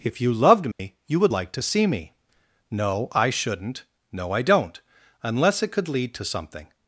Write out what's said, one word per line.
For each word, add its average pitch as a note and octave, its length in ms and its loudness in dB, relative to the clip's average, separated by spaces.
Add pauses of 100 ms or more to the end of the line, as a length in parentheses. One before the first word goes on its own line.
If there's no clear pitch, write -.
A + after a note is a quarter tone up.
"If A2+ 160 -4
you A#2+ 140 2
loved D#3+ 340 6
me, G2 280 -10 (100)
you D#3 140 0
would G3 120 4
like F#2 220 -2
to - 100 -8
see G#3+ 240 0
me." G#2 280 -2 (580)
"No, G#2 400 -2
I A2+ 200 2
shouldn't; G#2+ 520 -6 (300)
no, F2+ 180 -6
I A2 120 -2
don't; B2+ 380 2 (420)
unless C3 380 2
it G#3+ 120 -4
could F3+ 160 -2
lead B2+ 260 -4
to - 80 -10
something. D#2 460 -8 (180)